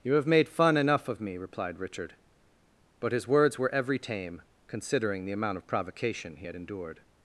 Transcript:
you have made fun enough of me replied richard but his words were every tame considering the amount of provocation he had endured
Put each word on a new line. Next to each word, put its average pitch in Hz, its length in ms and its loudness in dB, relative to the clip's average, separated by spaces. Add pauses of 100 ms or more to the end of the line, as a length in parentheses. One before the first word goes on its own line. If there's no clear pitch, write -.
you 127 100 0
have 147 120 4
made 160 240 6
fun 160 280 4
enough 143 300 2
of 113 140 -6
me 98 160 -6
replied 90 400 -6
richard 87 380 -8 (840)
but 117 120 0
his 110 160 -2
words 143 320 4
were 127 120 0
every 135 280 0
tame 90 420 -8 (240)
considering 107 600 -2
the 95 60 -4
amount 98 280 -2
of - 80 -14
provocation 95 720 -4
he 82 100 -12
had 85 120 -10
endured 87 460 -10 (240)